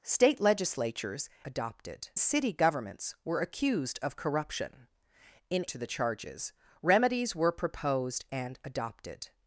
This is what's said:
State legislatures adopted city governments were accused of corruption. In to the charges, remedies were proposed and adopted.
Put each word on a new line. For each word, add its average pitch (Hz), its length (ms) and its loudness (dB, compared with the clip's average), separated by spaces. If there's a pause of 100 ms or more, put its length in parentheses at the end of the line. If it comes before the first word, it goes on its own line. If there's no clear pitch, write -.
State - 360 4
legislatures 139 880 0 (160)
adopted 117 720 -8
city 269 340 0
governments 147 720 0
were 165 160 0
accused 180 640 0
of - 140 -4
corruption. 139 720 -4 (640)
In 180 140 0
to - 140 -8
the 120 100 -4
charges, 104 680 -4 (280)
remedies 240 540 4
were 165 160 4
proposed 139 800 -2
and 131 340 -6
adopted. 113 640 -8 (180)